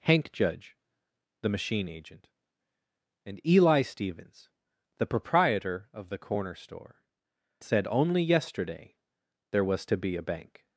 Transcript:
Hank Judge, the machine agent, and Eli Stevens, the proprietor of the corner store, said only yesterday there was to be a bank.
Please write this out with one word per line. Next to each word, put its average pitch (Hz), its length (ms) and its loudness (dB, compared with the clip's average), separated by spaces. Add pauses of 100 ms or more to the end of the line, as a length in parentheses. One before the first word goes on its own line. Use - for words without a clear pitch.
Hank 160 260 2
Judge, - 440 -2 (640)
the 110 80 -2
machine 101 380 -2
agent, 80 420 -16 (920)
and 101 220 -12
Eli 160 380 6
Stevens, - 680 -8 (480)
the 113 80 0
proprietor 107 880 0
of 101 160 -14
the 98 80 -8
corner 98 380 -6
store, - 480 -18 (580)
said 101 240 0
only 156 340 2
yesterday 156 760 -2 (560)
there 101 120 2
was 95 220 -2
to 107 100 0
be 92 200 -4
a 85 60 -6
bank. - 440 -10 (100)